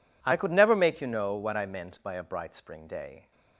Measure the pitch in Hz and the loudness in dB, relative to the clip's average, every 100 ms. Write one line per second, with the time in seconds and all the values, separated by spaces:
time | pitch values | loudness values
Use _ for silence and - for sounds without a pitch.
0 | _ _ - 165 185 180 214 214 170 156 | _ _ 0 0 2 6 6 6 4 2
1 | 131 113 101 104 104 107 98 95 87 - | -4 -2 -2 -2 -4 -2 -4 -6 -10 -10
2 | 101 90 85 90 85 - - 80 80 85 | -8 -8 -6 -8 -8 -14 -16 -16 -10 -10
3 | 69 67 _ _ _ | -10 -14 _ _ _